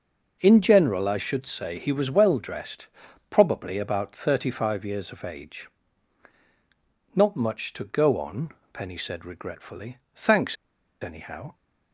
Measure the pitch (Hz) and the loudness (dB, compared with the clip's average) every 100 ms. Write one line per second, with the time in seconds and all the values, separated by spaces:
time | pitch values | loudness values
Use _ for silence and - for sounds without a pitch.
0 | _ _ _ _ 185 226 185 202 143 92 | _ _ _ _ 6 8 8 6 6 0
1 | 98 104 - 135 - - 87 87 - 139 | 0 -2 -4 -6 -6 -8 -8 -6 -4 -2
2 | 131 160 208 131 - 80 - - - _ | 0 4 4 2 -2 -8 -8 -16 -20 _
3 | - - _ - 180 107 92 95 101 101 | -20 -20 _ 4 4 2 -4 -6 -2 -4
4 | 101 - - 135 131 - 110 104 101 101 | -4 -4 0 0 0 -2 -2 -2 -4 -8
5 | 92 87 92 76 73 - - _ _ _ | -8 -10 -12 -12 -16 -18 -20 _ _ _
6 | _ _ _ _ _ _ _ _ _ _ | _ _ _ _ _ _ _ _ _ _
7 | _ 185 202 165 113 107 - - 95 - | _ 2 2 2 -2 -4 -12 -10 -6 2
8 | 151 107 73 98 156 - _ - 95 90 | 2 2 -4 -8 -10 -12 _ -12 -10 -8
9 | - 87 90 87 92 85 - 87 110 127 | -10 -10 -10 -12 -12 -12 -16 -14 -14 -16
10 | _ _ - 208 - - _ _ _ _ | _ _ 2 2 2 -8 _ _ _ _
11 | 95 80 - 78 139 _ _ _ _ | -12 -12 -16 -14 -16 _ _ _ _